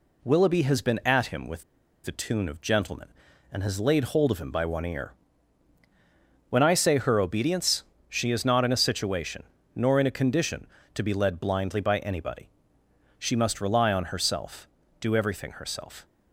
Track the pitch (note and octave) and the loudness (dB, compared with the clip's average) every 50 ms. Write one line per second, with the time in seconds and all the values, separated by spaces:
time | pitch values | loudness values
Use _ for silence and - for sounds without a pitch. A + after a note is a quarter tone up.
0 | _ _ _ _ _ A#2+ C#3 E3+ F#3+ F3+ E3+ F3+ D3 C3+ C#3+ B2 - B2+ A#2 G#2+ | _ _ _ _ _ 2 4 4 6 4 4 2 4 2 2 2 2 0 0 2
1 | - B2+ C3 C3 A2+ - - D2 B1+ B1 E2 E2+ - _ _ _ _ _ _ _ | 2 2 2 2 2 -2 -6 -8 -8 -8 -10 -10 -12 _ _ _ _ _ _ _
2 | - - D#2+ - - - A#2+ G#2+ G2 D#2+ D2+ - - - A2 G#2+ F2+ - - - | -12 -10 -8 -8 -6 -2 -2 -2 -2 -4 -6 -8 -2 0 0 0 0 -2 -8 -12
3 | - - _ _ _ - _ _ _ _ - G2 F#2+ G#2+ F#2+ G2 G#2 C#3 D#3 D3+ | -14 -18 _ _ _ -20 _ _ _ _ -8 -6 -4 -4 -4 0 2 2 2 2
4 | B2+ - - D#3 D3+ C3+ G#2+ E2+ D#2 C2+ C2 E2 E2 E2 E2 E2 E2 F2 E2+ C#2 | 0 0 0 2 2 2 0 -2 -4 -6 -4 -2 -2 -2 -2 -4 -4 -4 -6 -6
5 | B1 - - _ _ _ _ _ _ _ _ _ _ _ _ _ _ _ _ _ | -8 -10 -14 _ _ _ _ _ _ _ _ _ _ _ _ _ _ _ _ _
6 | _ _ _ _ _ _ _ _ _ _ - B2 C#3+ E3 F3+ - - F3 D3 C3+ | _ _ _ _ _ _ _ _ _ _ 4 4 6 6 4 4 4 4 4 4
7 | - C3 A2+ G#2 F#2+ E2+ G#2 G#2+ A#2 D#3 F3+ F3+ - - - - - _ _ _ | 2 2 2 2 2 2 0 -2 0 0 -2 0 0 0 -2 -2 -4 _ _ _
8 | _ _ - - - A#2+ A#2+ A2+ - B2+ B2 B2+ B2 B2 B2+ B2 - - A#2 - | _ _ -6 -2 0 0 0 0 2 2 2 2 2 2 2 2 2 0 0 -2
9 | - G2 F#2+ F2 D#2 - - - - _ _ _ _ _ _ - A#2 C3 C3+ C#3 | -2 -2 -2 -4 -4 -6 -10 -12 -16 _ _ _ _ _ _ 0 2 4 4 4
10 | C#3 C3+ - - C3+ C3 A#2+ E3 D#3+ - - - - _ - - _ _ _ - | 2 2 0 0 0 2 2 0 -2 -2 -6 -8 -12 _ -20 -20 _ _ _ -4
11 | G#2 G#2 G2+ G2 G2+ G2 F2 E2 - G2 F#2+ F#2+ F#2+ F#2 - G#2+ F#2+ G#2 G#2 G2+ | -2 -2 0 2 2 0 0 -2 -2 -2 0 0 -2 -2 -4 -2 0 0 0 0
12 | - G2+ F#2+ E2 - B1+ A#1+ - - _ _ _ _ _ _ _ _ _ _ _ | -2 -4 -6 -6 -6 -8 -10 -10 -16 _ _ _ _ _ _ _ _ _ _ _
13 | _ _ _ _ - - C3 A#2 A#2 A2 - - G2+ G2 A2 A#2 A#2 A2 G2 F#2+ | _ _ _ _ -4 -2 0 0 0 0 0 -2 -2 0 2 4 4 4 2 0
14 | F2 E2+ - F2+ - - G2 D2 A1 - - - - _ _ _ _ _ _ _ | -2 -4 -6 -4 -2 -2 -4 -4 -8 -12 -16 -20 -20 _ _ _ _ _ _ _
15 | - A2 A2 A2 G#2 G#2+ F#2 - - - - - - - - - - - - - | -2 0 2 2 2 0 -4 -6 -10 -14 -14 -12 -12 -10 -10 -10 -12 -14 -18 -20
16 | - _ _ _ _ _ | -20 _ _ _ _ _